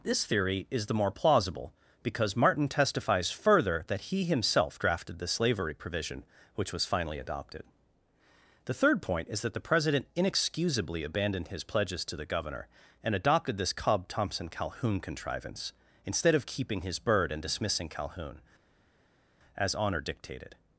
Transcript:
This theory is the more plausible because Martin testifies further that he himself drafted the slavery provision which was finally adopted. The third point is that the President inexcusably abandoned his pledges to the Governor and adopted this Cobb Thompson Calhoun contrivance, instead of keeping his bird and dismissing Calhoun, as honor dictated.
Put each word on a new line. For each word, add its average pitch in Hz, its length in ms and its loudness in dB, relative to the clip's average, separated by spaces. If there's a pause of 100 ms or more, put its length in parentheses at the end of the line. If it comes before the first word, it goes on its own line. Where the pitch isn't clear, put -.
This 233 220 0
theory 95 460 2
is 107 160 -2
the 120 80 0
more 101 160 4
plausible 92 600 2 (280)
because 107 340 0
Martin 147 320 4
testifies 113 640 2
further 101 560 4
that - 240 -4
he 190 140 -2
himself 123 560 2
drafted 87 400 0
the 85 80 -4
slavery 101 480 0
provision 78 480 -6 (320)
which - 180 -2
was 85 140 -2
finally 80 320 0
adopted. 71 420 -8 (1040)
The 127 80 -2
third 269 300 4
point 85 240 -2
is - 160 -6
that 117 100 -2
the - 60 -6
President 151 560 2
inexcusably 139 880 0
abandoned 95 460 0
his 82 140 -6
pledges 92 420 -2
to - 100 -6
the 76 100 -8
Governor 76 420 -4 (360)
and 110 100 0
adopted 135 440 2
this 92 160 -2
Cobb 101 340 0
Thompson 92 420 -4
Calhoun 95 500 -2
contrivance, - 760 -8 (320)
instead 156 300 2
of 139 120 0
keeping 110 340 -4
his 87 180 -6
bird 98 320 2
and 78 100 -4
dismissing 87 480 -4
Calhoun, 76 520 -8 (1160)
as 98 180 0
honor 95 260 0
dictated. - 540 -8 (240)